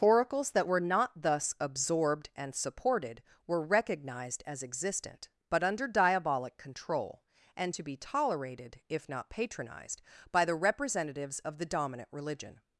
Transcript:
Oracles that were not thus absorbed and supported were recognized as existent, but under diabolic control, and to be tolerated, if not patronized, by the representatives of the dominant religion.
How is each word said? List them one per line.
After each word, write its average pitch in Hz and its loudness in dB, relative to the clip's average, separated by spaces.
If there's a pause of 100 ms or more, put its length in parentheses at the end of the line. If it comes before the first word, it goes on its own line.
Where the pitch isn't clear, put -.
Oracles 247 6
that 185 4
were 180 2
not 185 2 (100)
thus 151 2
absorbed 151 0
and 139 -8
supported 139 -2 (240)
were 170 2
recognized 147 0
as 139 -8
existent, - -8 (220)
but 170 4
under 214 0
diabolic 180 2
control, 131 -4 (320)
and 180 -2
to 165 -8
be 143 -8
tolerated, 135 -2
if 156 -4
not 127 -6
patronized, - -6 (300)
by 175 4
the 170 2
representatives 160 0
of 151 -8
the 170 -4
dominant 143 -4
religion. 143 -8 (200)